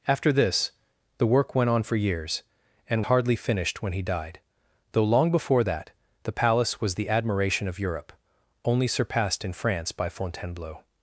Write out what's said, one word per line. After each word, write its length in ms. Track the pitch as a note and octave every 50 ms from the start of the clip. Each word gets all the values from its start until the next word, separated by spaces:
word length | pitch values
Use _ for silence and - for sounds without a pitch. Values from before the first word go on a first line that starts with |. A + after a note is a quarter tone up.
| _
After 260 | - C#3 - - D#3 C#3
this 380 | C#3 A#2+ F#2+ - - - - _ _ _ _ _ _ _ _ _ _
the 80 | B2
work 260 | A2 A#2+ C#3 C#3 - -
went 160 | C3 B2 A#2+
on 140 | A#2 A#2 G#2+
for 120 | - A#2
years, 460 | G#2+ G#2 G2+ F2 E2 D#2 D#2 - - _ _ _ _ _ _ _ _ _ -
and 140 | A#2 A2+ G#2
hardly 320 | - B2+ B2+ B2 B2 A#2+
finished 460 | - - - A2+ F#2+ F2 - - -
when 120 | - G2 F2
he 100 | G2 F#2
died, 360 | F#2+ F2+ E2 D#2 D#2+ D#2+ - _ _ _ _ _ _ _ _ _ _ -
though 160 | A#2 A2 G#2+
long 220 | A2+ B2+ D#3 E3+
before 320 | E3 D#3+ - - C3+ B2 A2+
that 280 | G2+ E2 D2+ - - _ _ _ _ _ _ _
the 80 | - -
palace 460 | - A#2+ A#2 A2+ A#2+ A#2+ - - -
was 140 | A2+ G2+ F#2
the 160 | G#2+ G#2 -
admiration 580 | G#2+ A2+ A2+ A2+ G2+ G2 G2 G2 - - G2+
of 120 | F#2+ F2 F#2
Europe, 340 | G2 F#2 E2 D2+ - - - _ _ _ _ _ _ _ _ _ _
only 240 | B2 A#2+ B2+ C3
surpassed 560 | A#2+ - - A#2+ _ - A#2 G#2+ F#2+ - - -
in 100 | G2 F#2
France 380 | - - A#2 G2 E2+ E2 -
by 180 | - - F2+ F2
Fontainebleau. 720 | - - F#2+ F2+ E2 - - F2+ F2 F2 E2 D#2+ D#2 - _ _ _ _